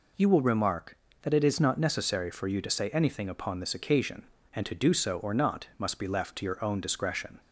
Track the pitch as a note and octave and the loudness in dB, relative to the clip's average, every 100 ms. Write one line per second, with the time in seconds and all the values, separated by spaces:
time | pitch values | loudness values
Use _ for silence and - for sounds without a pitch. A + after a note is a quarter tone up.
0 | _ - G3 F3 B2+ A2 G#2 E2+ - - | _ 2 6 6 6 4 2 0 -8 -20
1 | _ _ - D3+ D3 - C#3+ C3+ D#3 - | _ _ 0 4 4 4 2 4 0 0
2 | - G2 F2 - F#2+ G2 - - G#2 D#3 | -2 -2 -4 -4 -2 -2 -2 -4 -2 0
3 | D3+ - G2 F2 - F#2 F2+ - - D3 | 0 0 -8 -6 -6 -6 -6 -8 2 2
4 | A2 - - _ _ - G2+ F2+ C#3+ F3+ | 2 -8 -18 _ _ -8 -6 2 2 2
5 | G#2 F2+ G#2 A2 C#3+ - - - G2 - | 0 -4 -2 0 0 -2 -16 -8 -6 -4
6 | F#2+ G2 F2+ - G2 F#2 G#2+ G2+ F2 - | -4 -2 -4 -6 -6 -4 -2 -2 -4 -4
7 | F#2+ - - - _ | -4 -4 -10 -16 _